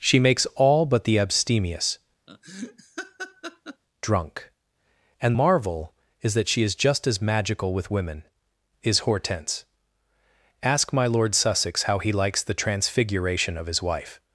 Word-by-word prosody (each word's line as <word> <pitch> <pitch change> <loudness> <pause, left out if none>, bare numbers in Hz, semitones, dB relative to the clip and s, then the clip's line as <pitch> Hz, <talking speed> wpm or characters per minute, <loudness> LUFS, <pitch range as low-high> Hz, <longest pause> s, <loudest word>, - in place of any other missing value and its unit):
She 140 - +6
makes 130 -1 +4
all 145 +5 +5
but 120 -4 +1
the 110 -1 +2
abstemious, 100 -2 0 2.0
drunk. - - -4 0.7
And 120 -1 +2
marvel 100 - +1 0.3
is 115 -3 -2
that 110 -2 0
she 120 - +2
is 105 -3 0
just 140 +7 +1
as 115 -6 0
magical 105 -2 -2
with 95 +1 -5
women, 85 -7 -5 0.6
is - - +3
Hortense. - - -3 1.0
Ask 140 +3 +2
my 130 -3 +2
Lord 115 -3 +1
Sussex 90 - +2
how 100 - 0
he 105 +3 -2
likes 100 -1 0
the 105 - -5
transfiguration 100 -3 -1
of 80 +1 -10
his 85 0 -1
wife." - - -6
105 Hz, 135 wpm, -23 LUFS, 95-125 Hz, 2.0 s, She